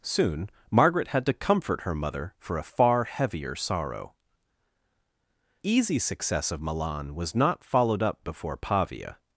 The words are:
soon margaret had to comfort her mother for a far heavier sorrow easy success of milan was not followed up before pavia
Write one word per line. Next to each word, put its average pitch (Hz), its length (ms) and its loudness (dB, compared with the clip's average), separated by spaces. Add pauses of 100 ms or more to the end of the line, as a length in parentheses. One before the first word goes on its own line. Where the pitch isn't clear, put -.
soon 90 480 0 (200)
margaret 165 400 4
had 131 160 0
to 135 80 2
comfort - 480 0
her 90 120 -2
mother 73 460 -4
for - 180 -4
a 76 60 -4
far 120 400 4
heavier 82 520 -4
sorrow 64 580 -4 (1500)
easy 214 340 2
success - 540 -2
of 78 80 -6
milan 76 560 -4
was 85 200 -6
not 143 280 2
followed 113 380 2
up - 220 -2
before 80 340 -8
pavia 80 600 -4 (200)